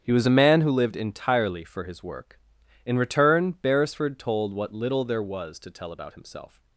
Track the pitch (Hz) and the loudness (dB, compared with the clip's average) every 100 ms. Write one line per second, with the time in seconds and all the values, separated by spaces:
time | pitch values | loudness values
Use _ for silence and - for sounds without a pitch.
0 | - 120 120 131 143 160 156 127 120 - | 2 2 4 6 6 6 4 2 0 -2
1 | 110 - - 127 104 87 82 - 90 85 | -8 -6 0 0 0 -4 -10 -12 -12 -12
2 | 90 67 - _ _ _ _ _ - 123 | -12 -14 -16 _ _ _ _ _ -2 -2
3 | 123 - 147 165 185 170 131 139 147 - | 0 4 4 4 0 -2 0 0 0 -2
4 | 147 135 - 107 104 98 104 107 123 135 | -6 -4 -4 -2 -2 -4 -8 -6 -4 -2
5 | 120 113 101 95 82 - 92 - 87 82 | -2 -4 -4 -8 -10 -14 -18 -14 -14 -12
6 | 76 - - - - _ _ | -14 -16 -18 -18 -18 _ _